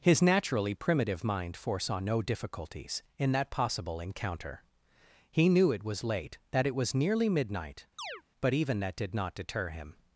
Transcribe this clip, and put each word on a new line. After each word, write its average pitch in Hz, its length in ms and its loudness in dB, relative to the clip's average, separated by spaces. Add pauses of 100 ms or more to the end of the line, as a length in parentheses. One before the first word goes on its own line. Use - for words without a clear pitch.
His 170 180 6
naturally 139 540 4
primitive 107 500 0
mind 92 320 -2
foresaw 98 440 -4
no 110 240 0
difficulties - 800 -8 (160)
in 135 140 2
that 135 180 -2
possible 87 480 -2
encounter. 85 640 -8 (680)
He 160 160 4
knew 180 240 6
it 101 120 -2
was 104 200 -4
late, 104 360 -4 (100)
that 131 160 2
it 139 80 0
was 127 220 -2
nearly 214 340 2
midnight, 101 560 -2 (560)
but 131 100 4
even 131 280 0
that 95 180 -4
did 98 160 -4
not 98 220 -4
deter 95 320 -6
him. 78 280 -10 (200)